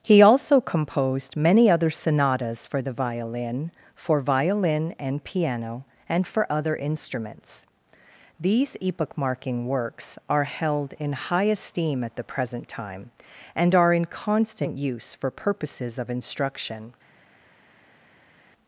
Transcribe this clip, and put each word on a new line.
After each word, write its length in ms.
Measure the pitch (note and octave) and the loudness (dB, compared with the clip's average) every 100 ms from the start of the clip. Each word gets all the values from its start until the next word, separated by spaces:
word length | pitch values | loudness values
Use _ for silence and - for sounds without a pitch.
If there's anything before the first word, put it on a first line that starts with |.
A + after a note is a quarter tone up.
He 180 | - G#3 | 8 10
also 380 | G3+ C4 - C#4 | 10 8 4 2
composed 760 | - E3 D3+ D3 C3+ C3+ - D3+ | 4 -2 -2 0 0 -2 -4 0
many 320 | D#3 G#3+ A#3 | 4 6 6
other 220 | E3+ D#3+ | 6 2
sonatas 720 | - D#3+ D3+ C#3 B2+ A#2 A#2 | 0 0 2 2 0 -2 -6
for 160 | - C#3 | -6 -4
the 100 | B2+ | -4
violin, 800 | B2 B2+ A#2+ A#2 A#2+ A#2+ B2 E3 _ - | -4 -4 -4 -6 -4 -4 -4 -6 _ -20
for 240 | - - D3+ | -12 0 0
violin 760 | C3+ C3 D#3 G#3 F3+ D3+ D#3+ - | 2 2 2 2 0 0 -2 -4
and 260 | C#3 C#3+ | -6 -6
piano, 600 | - F#3 D#3 A#2+ A2+ A#2+ - _ - | -4 -2 0 -2 -6 -8 -12 _ -4
and 160 | F3 | -2
for 260 | F#3 A3 - | 0 -2 0
other 240 | D3+ D#3 | -2 -2
instruments. 880 | D#3 D3 D#3 - B2 A2 - - - _ _ _ _ - - - _ | -2 -2 -4 -6 -8 -8 -12 -18 -20 _ _ _ _ -20 -20 -20 _
These 360 | E3+ A3+ C4+ - | 0 0 0 -2
epoch 340 | F#3 F3+ D#3 | -4 -2 -6
marking 520 | - C3+ B2+ C3 B2 A#2+ | -2 -2 -2 -4 -4 -2
works 500 | C3+ A#2 - - - - | -2 -4 -8 -12 -12 -2
are 180 | D3 | 0
held 500 | C#3 - D#3 D3 C#3+ - | 0 -2 -2 -2 -4 -6
in 140 | D3 | -6
high 400 | C#3 - F3 G#3 | -4 -2 0 0
esteem 500 | G#3+ - - D#3+ C3+ | -2 -4 -4 -2 -2
at 120 | A#2 | -4
the 80 | - | -6
present 440 | - - B2+ B2 E3+ | -8 -4 -4 -6 -10
time, 440 | - G#2 F#2+ A2+ _ - - - | -10 -10 -12 -16 _ -20 -20 -10
and 220 | - F3 | 0 4
are 180 | F3+ E3+ | 6 6
in 120 | E3+ | 4
constant 680 | E3+ - - G#3+ A3 - F#3 | 0 -6 -2 0 0 -2 -6
use 380 | C#3 C#3 A#2+ - | -2 -4 -4 -10
for 160 | - C3+ | -6 -8
purposes 720 | - G#3 G3+ D3+ - B2 A#2+ | -2 -4 -2 -6 -6 -8 -6
of 100 | A#2 | -6
instruction. 840 | B2 - - C#3 - - A2 A2 _ _ _ _ _ _ _ _ _ _ _ _ _ _ _ _ _ | -6 -6 -4 -4 -4 -10 -10 -14 _ _ _ _ _ _ _ _ _ _ _ _ _ _ _ _ _